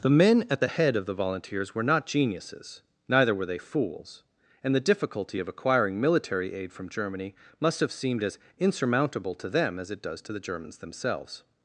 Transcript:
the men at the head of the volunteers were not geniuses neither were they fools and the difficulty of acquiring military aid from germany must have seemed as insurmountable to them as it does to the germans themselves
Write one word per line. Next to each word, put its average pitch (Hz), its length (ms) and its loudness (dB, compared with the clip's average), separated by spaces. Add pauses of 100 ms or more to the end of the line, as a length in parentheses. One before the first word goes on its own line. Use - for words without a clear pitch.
the 135 80 2
men 196 400 6
at 135 120 0
the 127 100 2
head 147 280 2
of 95 120 0
the 98 80 -4
volunteers 95 580 -4
were 113 80 -4
not 151 240 2
geniuses - 760 -4 (240)
neither 123 260 4
were 95 140 -2
they 90 100 -4
fools - 640 -6 (400)
and 135 140 0
the 131 140 2
difficulty 107 500 -2
of 90 100 -4
acquiring 110 540 2
military 98 500 0
aid 92 180 -8
from 92 200 -12
germany 95 440 -6 (260)
must 156 200 0
have 147 120 2
seemed 123 300 -2
as 101 160 -2 (200)
insurmountable 127 760 0
to - 120 -10
them 98 300 0
as 92 120 -8
it 101 120 -8
does 82 200 -6
to 110 120 -10
the 101 120 -8
germans 82 320 -8
themselves 82 680 -6 (200)